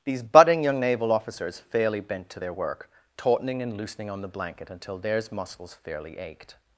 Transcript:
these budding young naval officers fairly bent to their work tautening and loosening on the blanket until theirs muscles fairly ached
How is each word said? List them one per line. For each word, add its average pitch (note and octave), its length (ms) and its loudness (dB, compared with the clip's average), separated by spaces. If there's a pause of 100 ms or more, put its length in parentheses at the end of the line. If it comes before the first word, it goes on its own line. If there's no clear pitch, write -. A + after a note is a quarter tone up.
these C3 200 -4
budding D#3+ 420 8
young C#3 160 2
naval A#2+ 320 0
officers G#2+ 480 -2
fairly A2 400 0
bent G2 300 -8
to - 100 -16
their F2+ 160 -6
work E2 400 -6 (260)
tautening B2+ 460 0
and A#2 140 -6
loosening G#2 340 -10
on G2 120 -8
the G2 60 -10
blanket F2 420 -10
until F#2 280 -12
theirs A2 320 -4
muscles F#2 540 -12
fairly D#2 340 -10
ached - 380 -16 (220)